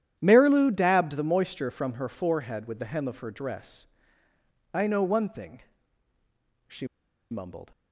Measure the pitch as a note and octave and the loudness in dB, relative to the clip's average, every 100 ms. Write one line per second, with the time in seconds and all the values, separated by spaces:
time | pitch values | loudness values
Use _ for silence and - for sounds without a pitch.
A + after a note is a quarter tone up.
0 | _ _ F3 A3+ C#4+ C#4+ C#4 G3 F3+ F#3+ | _ _ 6 8 8 4 4 2 4 4
1 | D#3+ C#3 D3+ F3+ F3+ - B2+ - C3+ A#2+ | 2 -4 0 0 0 -4 -8 -4 -6 -6
2 | B2+ - E3+ D#3+ A#2 A2 A2+ A2+ G#2+ D#3+ | -10 -4 -2 -2 -4 -10 -8 -10 -6 -6
3 | C#3 - A#2 A2 C3+ F#2+ - - - _ | -6 -8 -12 -10 -10 -10 -14 -20 -20 _
4 | _ _ _ _ _ _ _ E3 G#3+ G3+ | _ _ _ _ _ _ _ -4 0 0
5 | F#3 G#3+ G#3 - F2 - _ _ _ _ | 2 0 -2 -8 -14 -18 _ _ _ _
6 | _ _ _ _ _ _ _ - C3 _ | _ _ _ _ _ _ _ -12 -12 _
7 | _ _ _ A2 F#2 - - _ _ | _ _ _ -10 -10 -14 -18 _ _